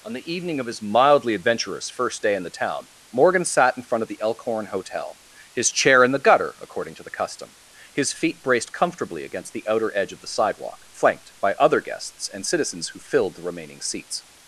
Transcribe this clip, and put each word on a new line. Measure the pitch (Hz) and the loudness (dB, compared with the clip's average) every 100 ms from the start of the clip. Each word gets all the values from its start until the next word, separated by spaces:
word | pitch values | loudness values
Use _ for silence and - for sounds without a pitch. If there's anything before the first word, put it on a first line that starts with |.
On | 220 | -12
the | 127 - | -12 -8
evening | 175 175 147 | -6 -4 -4
of | |
his | 117 - | -6 -8
mildly | 104 113 135 147 117 | 2 6 8 6 4
adventurous | 104 90 117 98 78 - | 0 2 0 -2 -8 -10
first | - 120 - | -4 -4 0
day | 107 | 0
in | 101 | 0
the | 85 | -4
town, | - 113 71 - _ _ | -6 -4 -4 -10 _ _
Morgan | 120 170 185 | 4 4 4
sat | 165 - 127 127 | 0 4 4 2
in | |
front | 120 117 | -4 -2
of | 110 | -2
the | 104 | -2
Elkhorn | 107 117 - 110 101 | -4 -2 -4 -6 -4
hotel, | 98 - 85 80 - - - - | -8 -6 -8 -10 -14 -20 -20 -10
his | - 117 | -4 -2
chair | - 143 131 | 2 6 6
in | 123 | 6
the | 135 | 4
gutter, | 220 175 82 - | 4 4 2 -8
according | - - 80 | -12 -8 -8
to | 82 | -12
the | - | -14
custom, | - 92 - - - - - - | -6 -6 -8 -18 -20 -20 -20 -8
his | - 135 | -4 -4
feet | - 165 - | -2 -4 -4
braced | 135 120 - | 0 0 0
comfortably | - 180 180 101 82 | -2 -2 -2 -8 -8
against | 69 92 - | -10 -10 -10
the | 113 107 | -8 -2
outer | 110 110 101 | 0 0 -2
edge | 92 | -4
of | 92 | -8
the | - | -8
sidewalk, | - 107 - 62 - - | -2 -2 -2 -10 -14 -20
flanked | - 135 85 - - | 0 0 0 -12 -4
by | 98 | -2
other | 101 151 127 | 2 2 2
guests | - - - - - | -2 -12 -12 -12 -12
and | 101 98 | -10 -4
citizens | 165 127 87 78 | -2 -4 -6 -12
who | 95 | -14
filled | - 147 95 | -2 -2 -2
the | 80 | -4
remaining | 87 85 76 71 | -10 -8 -14 -12
seats. | - 98 - - - _ | -10 -10 -10 -14 -14 _